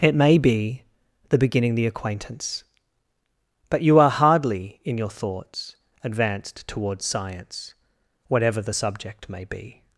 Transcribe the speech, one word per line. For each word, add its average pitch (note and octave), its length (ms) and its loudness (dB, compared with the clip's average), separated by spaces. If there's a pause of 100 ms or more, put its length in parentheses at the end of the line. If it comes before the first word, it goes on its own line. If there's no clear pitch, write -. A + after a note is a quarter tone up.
It D3+ 140 4
may D3+ 240 6
be A#2 420 0 (480)
the C#3+ 80 4
beginning A#2+ 380 2
the A#2 100 0
acquaintance, - 760 -8 (1040)
but D3+ 140 -2
you D#3 160 8
are D3 100 8
hardly, C3 760 0
in A#2+ 140 -4
your G#2+ 140 -4
thoughts, - 640 -10 (280)
advanced G#2+ 640 -4
towards G2+ 380 -6
science, - 720 -10 (520)
whatever A2+ 360 0
the G#2 100 -6
subject G#2 580 -8
may F#2 140 -12
be." G2 400 -14 (160)